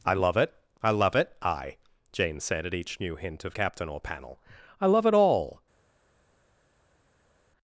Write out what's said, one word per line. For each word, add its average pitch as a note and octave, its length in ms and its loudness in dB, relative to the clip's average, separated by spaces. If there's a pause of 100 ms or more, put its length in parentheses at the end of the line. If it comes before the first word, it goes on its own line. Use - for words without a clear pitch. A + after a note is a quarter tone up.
I F#2 100 2
love F2+ 200 2
it, C3+ 160 2 (300)
I A2+ 80 2
love G#2 260 2
it - 280 0
I" C#2 340 -4 (340)
Jane D#2+ 280 -2
said E2 260 -4
at F2+ 80 -4
each F2 260 -8
new F2 180 -4
hint E2 280 -10
of F2+ 100 -8
captain F2+ 360 -4
or D2 100 -8
panel." C2 400 -12 (420)
I G3 60 2
love A3 200 4
it G#3+ 80 4
all." D3+ 460 2 (2000)